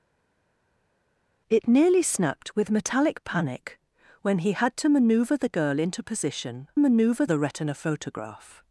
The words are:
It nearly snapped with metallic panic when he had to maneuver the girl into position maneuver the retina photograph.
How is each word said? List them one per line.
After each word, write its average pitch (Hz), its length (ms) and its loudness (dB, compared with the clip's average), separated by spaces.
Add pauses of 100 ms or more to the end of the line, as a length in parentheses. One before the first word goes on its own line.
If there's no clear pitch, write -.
(1500)
It 226 180 2
nearly 339 320 6
snapped - 560 -2
with 214 140 -2
metallic 254 520 -2
panic - 560 -6 (440)
when 196 160 0
he 185 140 0
had 240 240 -2
to 311 120 0
maneuver 233 480 4
the 247 140 -4
girl 147 280 -2
into 175 240 -4
position 139 760 -8
maneuver 240 480 4
the 165 140 0
retina 147 360 -4
photograph. - 880 -8 (100)